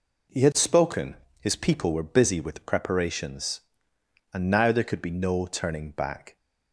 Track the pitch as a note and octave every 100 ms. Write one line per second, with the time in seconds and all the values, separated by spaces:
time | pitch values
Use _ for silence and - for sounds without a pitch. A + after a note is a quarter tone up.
0 | _ _ _ C3+ C#3 - - E3+ E3+ -
1 | C2+ - _ _ G#2+ - - D#3 F2 D#2+
2 | D#2 C3 A#2 F2 D2+ - - F#2+ - F2+
3 | F2 - D2 C#2 - - _ _ _ _
4 | _ _ _ G2 F2+ G#2 A#2 A#2 G#2+ F2
5 | F2 F2 F#2 F2+ F2+ - F2+ D#2 D#2 D2+
6 | C#2 C#2 - _ _ _ _